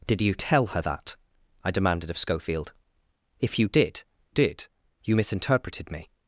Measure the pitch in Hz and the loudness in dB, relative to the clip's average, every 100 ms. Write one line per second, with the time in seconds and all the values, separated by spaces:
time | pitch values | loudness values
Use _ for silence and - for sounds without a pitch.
0 | - 104 104 95 - 147 117 87 82 69 | 0 2 2 2 2 2 2 -2 -4 -6
1 | - - _ _ _ _ 95 95 95 87 | -8 -14 _ _ _ _ -2 2 2 2
2 | 82 85 - 82 - 80 73 _ _ _ | -2 -4 -2 -2 -2 -4 -6 _ _ _
3 | _ _ _ _ 120 - 107 - 123 - | _ _ _ _ -2 0 2 2 2 -4
4 | - _ _ - 127 - - _ _ _ | -18 _ _ 0 0 -2 -18 _ _ _
5 | - 110 104 98 - 131 - - 82 78 | 0 2 2 -2 0 0 0 -10 -10 -12
6 | - _ | -14 _